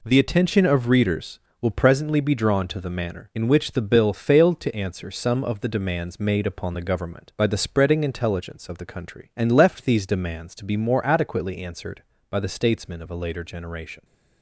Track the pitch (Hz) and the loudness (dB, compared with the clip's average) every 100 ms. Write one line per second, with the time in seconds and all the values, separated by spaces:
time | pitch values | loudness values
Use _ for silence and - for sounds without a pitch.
0 | 120 131 135 175 185 208 180 139 120 127 | 4 4 4 2 4 4 4 2 4 4
1 | 104 82 - - _ _ 117 - 131 135 | 4 0 -6 -18 _ _ -4 2 4 4
2 | 151 151 143 131 110 98 92 95 90 87 | 2 0 0 2 2 2 -2 -6 -6 -6
3 | 87 - - - 113 151 - - 104 120 | -6 -10 -10 -4 2 2 2 -4 2 4
4 | 107 98 - 147 170 170 - 104 95 - | 4 -2 4 6 6 2 -6 -4 -6 -8
5 | 98 - 123 123 135 110 120 107 95 87 | -14 -6 -2 -2 -2 -4 -4 -4 -2 -4
6 | 87 - 104 104 101 - 92 87 87 90 | -6 -4 0 0 -2 -4 -6 -6 -2 -4
7 | 87 - - - 107 101 - - 139 156 | -4 -10 -18 -2 0 0 0 2 4 4
8 | 147 - 113 92 - - - 87 - 92 | 0 -2 -2 -2 -6 -16 -14 -12 -12 -12
9 | 85 - - - 117 123 180 - - 113 | -14 -18 -16 -4 2 6 4 4 0 0
10 | 95 92 87 82 82 - 98 104 113 127 | 0 -2 -2 -8 -12 -14 -4 -2 0 0
11 | 131 160 - - 90 87 90 85 92 95 | 2 0 0 -4 -6 -8 -10 -10 -12 -14
12 | _ _ _ 101 95 - 117 110 - 85 | _ _ _ -6 -4 0 0 0 -4 -12
13 | 82 87 85 85 82 87 85 82 80 - | -10 -6 -6 -6 -10 -10 -10 -10 -12 -18
14 | _ _ _ _ | _ _ _ _